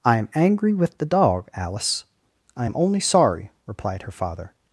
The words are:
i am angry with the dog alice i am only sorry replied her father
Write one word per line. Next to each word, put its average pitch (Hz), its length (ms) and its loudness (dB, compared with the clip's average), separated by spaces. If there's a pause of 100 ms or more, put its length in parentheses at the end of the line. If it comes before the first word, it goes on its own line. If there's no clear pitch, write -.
i 117 140 4
am 110 160 -2
angry 202 400 2
with 175 240 -2
the 135 80 -4
dog 139 480 2
alice 92 520 -6 (520)
i 123 80 -4
am 110 120 -4
only 196 240 0
sorry 104 520 2 (160)
replied 98 360 -6
her - 80 -12
father 87 420 -8 (200)